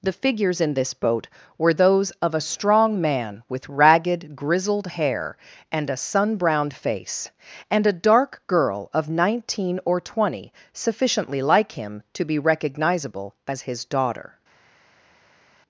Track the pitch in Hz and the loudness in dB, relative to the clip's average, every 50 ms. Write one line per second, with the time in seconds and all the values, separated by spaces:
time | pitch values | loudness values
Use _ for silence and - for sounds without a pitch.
0 | - 190 180 _ - 269 247 208 208 185 180 165 170 151 143 135 131 - - _ | -4 -4 -4 _ -2 -2 0 0 0 0 0 0 0 0 0 -2 -2 -4 -4 _
1 | - 117 117 113 - - _ - - _ _ - 160 170 160 160 185 190 196 196 | 0 0 0 0 -4 -10 _ -20 -20 _ _ 0 2 2 4 6 4 4 6 4
2 | 196 190 - _ - 170 156 156 147 - - - - 202 208 220 220 220 214 190 | 0 -2 -4 _ -2 -2 -2 -2 -4 -6 -8 -4 2 4 4 4 4 2 0 0
3 | 165 151 143 127 117 107 101 110 - _ 127 131 - - 143 139 147 156 160 170 | 0 0 0 -2 -4 -6 -10 -14 -8 _ -8 -8 -8 -8 2 8 8 8 8 8
4 | 165 175 175 170 170 151 147 131 143 147 170 185 185 208 208 208 196 180 - 170 | 4 0 -2 -2 -4 -14 -12 -6 -2 0 0 0 0 -2 -2 -2 -4 -8 -4 -2
5 | 156 139 117 92 80 78 - _ - - - - _ _ - 156 151 139 131 127 | -2 0 0 -2 -4 -8 -10 _ -20 -20 -20 -20 _ _ -4 -4 -2 -4 -4 -6
6 | - - - 196 208 214 220 190 180 165 156 151 147 147 - - - 135 110 95 | -6 -2 0 0 0 0 -2 0 0 0 2 2 0 -2 -6 -4 -4 -4 -4 -4
7 | 104 - - - - - _ _ _ - - - - _ - 214 208 208 190 165 | -6 -10 -10 -10 -12 -14 _ _ _ -20 -20 -20 -6 _ -2 2 2 0 0 2
8 | - 214 220 240 277 - - - _ - 180 170 143 113 98 101 98 - - 156 | 2 4 4 4 4 0 -8 -20 _ 0 2 2 2 2 -2 -4 -8 -2 -4 -2
9 | 151 151 160 165 170 196 226 240 - - - - 190 180 180 185 - 170 175 180 | -2 0 0 0 2 0 0 -4 -6 -8 -6 -4 -2 -2 -4 -2 -2 -2 -2 -2
10 | _ - - 220 214 185 123 98 - - _ - - _ _ - - 233 220 - | _ -6 -2 -2 -2 -2 -2 -6 -12 -16 _ -20 -20 _ _ -6 -4 -4 -2 0
11 | 262 240 - 220 170 - 143 135 131 143 165 208 214 - - - 110 104 107 104 | -2 0 0 -2 -4 -4 -4 -4 2 2 2 2 2 -2 -8 -12 -12 -10 -12 -14
12 | - _ _ - 175 151 156 147 143 160 156 156 - 147 135 151 156 160 190 170 | -16 _ _ -6 -4 -2 -2 0 2 0 0 0 -2 -6 -4 -2 -2 0 -2 -2
13 | 147 120 - 98 98 101 _ _ _ - 135 131 - - 123 120 - _ 139 135 | -4 -8 -10 -10 -10 -10 _ _ _ -8 -8 -8 -6 -8 -8 -8 -8 _ -2 -2
14 | 131 123 113 - - - _ _ _ _ _ _ _ _ _ _ _ _ _ _ | 0 -2 -4 -8 -12 -18 _ _ _ _ _ _ _ _ _ _ _ _ _ _
15 | _ _ _ _ _ _ _ _ _ _ _ _ _ | _ _ _ _ _ _ _ _ _ _ _ _ _